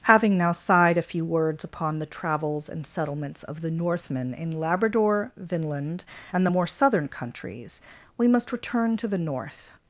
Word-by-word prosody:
Having 220 -3 +7
now 170 -1 +3
sighed 175 -1 +5
a 170 - +3
few 165 0 -4
words 160 -1 0
upon 155 -1 -4
the 155 - -4
travels 150 -1 -3
and 155 - -9
settlements 150 -2 -5
of 150 +3 -10
the 165 - -3
Northmen 165 -7 -3
in 165 +5 -6
Labrador, 205 +7 +1
Vinland, 165 -3 -5 0.3
and 180 0 +3
the - - +3
more 180 0 +2
southern 195 - +3
countries, 125 -2 -10 0.4
we 240 0 +4
must 245 0 +3
return 230 -1 0
to 230 - -3
the 195 -2 -1
north. 150 -7 -6
170 Hz, 170 wpm, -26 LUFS, 155-195 Hz, 0.4 s, Having